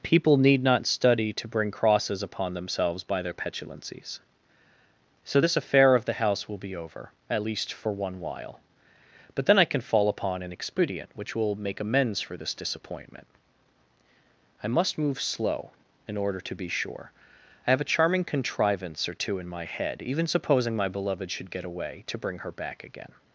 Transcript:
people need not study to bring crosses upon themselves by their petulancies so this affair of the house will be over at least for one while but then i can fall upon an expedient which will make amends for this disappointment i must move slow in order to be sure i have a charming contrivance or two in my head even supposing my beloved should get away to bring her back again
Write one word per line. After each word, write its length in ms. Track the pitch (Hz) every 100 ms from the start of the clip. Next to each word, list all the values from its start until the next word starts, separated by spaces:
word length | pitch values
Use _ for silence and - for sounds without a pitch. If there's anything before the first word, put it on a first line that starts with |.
people 340 | - 165 156 139
need 260 | 135 135
not 240 | 131 123 -
study 460 | - 127 117 110
to 140 | 104 113
bring 240 | 110 107
crosses 520 | - 110 104 - 98
upon 300 | 98 - 92
themselves 500 | 90 90 - 90 87
by 180 | - 95
their 140 | 90
petulancies 840 | - - - - 73 - - - - _ _ _ _ _ _ _ _ _ _
so 180 | - 139
this 180 | 165 165
affair 380 | - 139 135
of 100 | 123
the 100 | 113
house 340 | 110 110 98 -
will 80 | 101
be 200 | 98 90
over 340 | 82 - - _ _
at 140 | 113
least 300 | 107 107 -
for 200 | - 110
one 260 | 101 95 92
while 400 | 80 67 58 - _ _ _ _ _ - -
but 120 | - 131
then 120 | 208
i 60 |
can 160 | 170 135
fall 280 | - 110 104
upon 340 | - 98 92
an 100 | 90
expedient 580 | 87 - - 151 87 -
which 200 | - 104
will 200 | 113 107
make 260 | 104 101 98
amends 400 | 107 131 123 101
for 160 | - 90
this 180 | -
disappointment 720 | - - - - 78 - - - _ _ _ _ _ _ _ _ _ _ _ _ _
i 40 | 110
must 320 | 131 190 -
move 220 | 151 135
slow 520 | - - 107 78 - _ _ _ -
in 100 | 104
order 240 | 101 95
to 140 | -
be 140 | 92 87
sure 440 | - - 62 - _ _ - - - -
i 40 |
have 80 | 131
a 140 | 147
charming 300 | - 165 185
contrivance 840 | 175 143 123 - 104 98 90 78 -
or 60 |
two 240 | 87 - 95
in 100 | 87
my 160 | 87
head 360 | 82 - 87 62
even 280 | 104 143 165
supposing 480 | 170 - 131 117 113
my 120 | 98
beloved 440 | 98 98 92 92
should 180 | - 95
get 140 | 92
away 400 | 87 87 78 76 -
to 120 | -
bring 220 | 101 90
her 120 | 90
back 320 | 80 76 -
again 320 | - - - - _